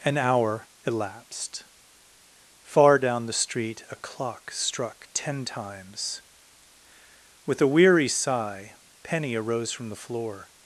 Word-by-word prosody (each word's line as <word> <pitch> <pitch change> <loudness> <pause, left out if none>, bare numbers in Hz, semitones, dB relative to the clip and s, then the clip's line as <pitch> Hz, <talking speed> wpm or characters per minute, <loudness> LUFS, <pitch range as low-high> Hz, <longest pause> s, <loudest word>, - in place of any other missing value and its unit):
An 145 0 +1
hour 120 -5 +1 0.2
elapsed. 105 -4 -6 1.0
Far 145 -1 +8
down 120 -3 -1
the 110 - -1
street 115 -2 -2
a - - -10
clock - - -9
struck - - -4
ten 140 -4 -3
times. 100 -4 -7 1.2
With - - -2
a 145 - +7
weary 165 0 +7
sigh 110 -6 -1 0.3
Penny 150 -8 -3
arose 115 +1 -2
from 115 -3 -8
the 105 - -12
floor. 115 -5 -8
115 Hz, 120 wpm, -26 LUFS, 110-140 Hz, 1.2 s, Far